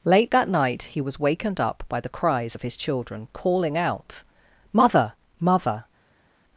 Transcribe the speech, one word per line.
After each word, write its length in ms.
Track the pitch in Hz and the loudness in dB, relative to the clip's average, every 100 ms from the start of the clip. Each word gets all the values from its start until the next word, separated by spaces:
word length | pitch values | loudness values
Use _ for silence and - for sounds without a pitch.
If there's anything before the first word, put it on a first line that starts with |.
Late 300 | 170 190 233 | 4 4 4
that 160 | 254 185 | 0 2
night 360 | 175 135 170 | 0 0 -2
he 180 | - 156 | -8 -6
was 180 | 139 131 | -6 -2
wakened 400 | 143 160 214 185 | 0 0 -4 -2
up 240 | 117 - - | -2 -4 -8
by 100 | 123 | -6
the 80 | 123 | -8
cries 480 | - 170 131 117 | -2 -2 0 -4
of 80 | - | -6
his 160 | 123 - | -6 -6
children 520 | - 131 117 107 113 | -4 -4 -4 -12 -12
calling 460 | - 190 185 165 156 | -4 0 0 0 -2
out 460 | 170 107 - - - _ _ _ _ | -2 -4 -10 -18 -18 _ _ _ _
'Mother! 420 | 214 240 160 110 - _ _ | 4 6 4 2 -6 _ _
Mother! 460 | 170 208 - 107 - _ _ _ _ _ _ | 2 2 0 -4 -10 _ _ _ _ _ _